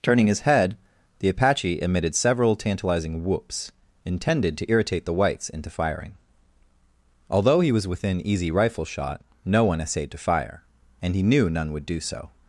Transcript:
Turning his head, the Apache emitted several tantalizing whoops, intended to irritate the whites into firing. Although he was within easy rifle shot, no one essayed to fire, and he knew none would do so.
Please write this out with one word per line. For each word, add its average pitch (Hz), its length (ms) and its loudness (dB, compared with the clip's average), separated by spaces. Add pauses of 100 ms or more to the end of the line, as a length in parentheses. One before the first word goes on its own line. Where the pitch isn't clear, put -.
Turning 123 260 4
his 104 140 2
head, 113 360 2 (420)
the 95 100 2
Apache 101 520 0
emitted 85 340 0
several 120 400 2
tantalizing 85 680 -4
whoops, - 480 -4 (340)
intended 90 520 -2
to - 140 -4
irritate 104 360 0
the 85 80 -2
whites 92 360 0
into 80 200 -10
firing. 82 440 -6 (1160)
Although 120 300 4
he 160 120 2
was 107 140 2
within 90 360 -2
easy 92 280 0
rifle 95 360 0
shot, 71 360 -8 (220)
no 110 200 4
one 85 160 2
essayed 76 320 -4
to 78 60 -14
fire, 76 460 -2 (380)
and 90 120 -2
he 95 80 0
knew 110 280 4
none 80 220 -2
would 76 140 -8
do 82 140 -4
so. - 300 -10 (180)